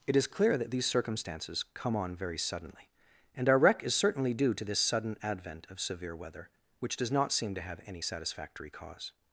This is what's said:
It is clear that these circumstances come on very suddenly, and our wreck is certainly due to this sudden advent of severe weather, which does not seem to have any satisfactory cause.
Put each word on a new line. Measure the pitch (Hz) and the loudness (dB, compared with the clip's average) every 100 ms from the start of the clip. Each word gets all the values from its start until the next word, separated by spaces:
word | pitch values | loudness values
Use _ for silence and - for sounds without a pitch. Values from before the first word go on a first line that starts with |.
| - | 4
It | |
is | 135 131 | 2 2
clear | - 220 135 | 2 2 4
that | 117 | 0
these | 127 123 | -2 2
circumstances | 123 120 107 - 80 - 85 | 0 0 -4 -4 -8 -8 -8
come | - - 123 | -10 -6 -2
on | 110 90 | 0 -2
very | 87 92 82 | -4 -4 -4
suddenly, | - 87 80 - - _ _ _ _ | -4 -6 -8 -16 -20 _ _ _ _
and | - 127 | 0 6
our | 135 | 8
wreck | 165 226 | 8 6
is | - | 0
certainly | - 202 143 131 | 2 2 2 0
due | 117 139 | 4 2
to | 107 | 2
this | 104 104 | -2 0
sudden | - 117 110 107 | 2 0 0 -4
advent | 107 95 87 80 - | -4 -4 -6 -12 -12
of | 95 | -8
severe | - 87 87 | -6 -6 -6
weather, | 82 82 85 87 _ _ _ | -8 -10 -12 -16 _ _ _
which | 120 - | -6 -2
does | 117 | 2
not | 139 139 | 2 2
seem | - 110 | 0 -2
to | 95 | -4
have | 85 87 | -6 -10
any | - 90 | -10 -8
satisfactory | - 85 80 - 80 - 78 | -6 -6 -6 -8 -12 -12 -14
cause. | - 82 80 - _ _ | -12 -14 -12 -16 _ _